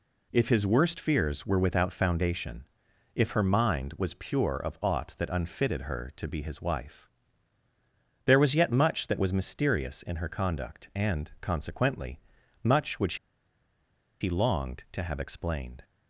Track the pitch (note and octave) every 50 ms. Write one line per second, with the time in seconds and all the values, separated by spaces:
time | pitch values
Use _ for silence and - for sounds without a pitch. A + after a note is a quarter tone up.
0 | _ _ _ _ _ _ - A#2 A2+ - B2 G#2+ G2+ F#2+ G#2+ B2+ E3 E3+ - -
1 | - - D3+ A#2+ D#2+ D2+ C#2+ - - - F#2+ F#2 F#2 F2+ - F#2 F2+ F2+ - -
2 | G2 F2+ F2 E2 F2 F2 E2+ - - - A1+ A1+ B1 _ _ _ _ _ _ _
3 | _ _ _ - A2+ - - A2+ G2+ F#2+ G2 A2 A#2+ A2+ F2 C2+ C2 C#2 - -
4 | F#2+ E2+ - _ - - - C#3 A2+ D2+ C2+ C2+ - D#2 - - - G2 F2 C2
5 | C2 - - - F2 - F2+ F2 F2 - - - C3+ B2+ F#2 C2+ B1+ C#2+ C#2 A#1+
6 | B1 B1+ - - - D2 D#2+ D#2 D2 D#2+ C#2+ - F2 F2 D#2+ C2 A#1+ C#2 - -
7 | - _ _ _ _ _ _ _ _ _ _ _ _ _ _ _ _ _ _ _
8 | _ _ _ _ _ - C3 C#3 D3 C3+ C#3 D#3 E3+ - A#2+ B2+ D3+ D#3+ - -
9 | - - G2+ - F#2+ F2+ F#2 F#2+ - - - - C#3+ D3 A#2 D#2 C2 B1+ - -
10 | - - F2 D#2+ E2+ - - - G2 F#2 E2+ D2 C2 - - - - - _ G2+
11 | G#2 G#2+ F2 D2+ D2+ - - - - - F2 D#2 - - D2+ - B2+ C3+ C3+ -
12 | C2+ B1 B1+ - _ _ _ _ _ _ _ _ - A2 C3 D3+ D3 - - -
13 | G#2 E2+ - - _ _ _ _ _ _ _ _ _ _ _ _ _ _ _ _
14 | _ _ _ _ - F#2 F2 F2 G#2+ B2+ G2+ D2 C2+ B1+ B1+ - - _ - G2
15 | F2 E2+ D2+ C#2 C#2 - - - - E2+ D#2+ D2 C2 B1 B1+ C2 - _ _ _
16 | _